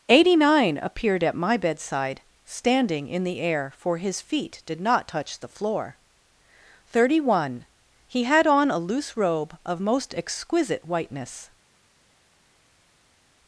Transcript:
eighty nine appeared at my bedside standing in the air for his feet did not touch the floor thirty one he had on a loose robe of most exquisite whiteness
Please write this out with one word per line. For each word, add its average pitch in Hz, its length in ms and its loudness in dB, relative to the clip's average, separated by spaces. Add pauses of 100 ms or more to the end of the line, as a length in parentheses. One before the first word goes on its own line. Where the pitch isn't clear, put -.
eighty 311 400 6
nine 240 300 4
appeared 185 440 -2
at 156 120 0
my 190 220 0
bedside 147 640 -4 (220)
standing 220 640 -2
in 180 160 -4
the 180 160 -4
air 147 380 -2
for 170 200 -2
his 185 220 -6
feet - 460 -6
did 160 160 -8
not 220 260 0
touch - 320 -8
the 127 80 -14
floor 190 500 -6 (920)
thirty 262 460 2
one 131 300 -2 (420)
he 247 180 -2
had 311 220 4
on 285 240 4
a 170 80 0
loose 202 360 -4
robe 165 480 0
of 175 180 -6
most 220 360 -2
exquisite - 680 -4
whiteness 151 680 -8 (2000)